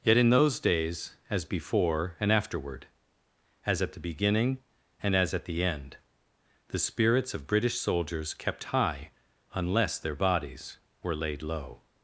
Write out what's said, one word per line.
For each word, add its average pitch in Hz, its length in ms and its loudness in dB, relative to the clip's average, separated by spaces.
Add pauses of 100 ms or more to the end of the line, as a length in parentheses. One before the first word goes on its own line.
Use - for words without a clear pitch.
Yet 110 140 6
in 120 140 6
those 131 300 4
days, 85 560 0 (140)
as 95 140 0
before 85 760 0
and 104 120 2
afterward, 71 560 -2 (760)
as 98 160 0
at 90 100 0
the - 80 -14
beginning 104 600 0 (420)
and 98 120 2
as 92 200 2
at 85 120 -4
the 85 160 -2
end, 73 360 -2 (720)
the 92 100 -2
spirits 117 540 0
of 71 140 -8
British 107 300 0
soldiers 85 560 -2
kept - 320 -6
high 78 460 -2 (420)
unless 92 440 0
their 76 180 -4
bodies 82 600 -2 (240)
were 87 140 -2
laid 76 260 -4
low. 76 400 -6 (220)